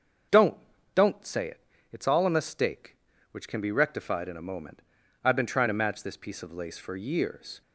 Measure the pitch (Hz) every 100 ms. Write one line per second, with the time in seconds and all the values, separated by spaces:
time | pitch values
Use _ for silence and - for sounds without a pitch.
0 | _ _ _ 208 190 - - _ _ -
1 | 202 - - 117 85 - _ _ _ 117
2 | - 151 185 160 - - 110 - - _
3 | _ _ _ - - 113 104 107 151 -
4 | - 90 90 85 87 92 73 - _ _
5 | _ _ 127 127 117 131 117 104 107 -
6 | 98 - 104 - 85 85 85 - - 95
7 | 110 170 107 - - - _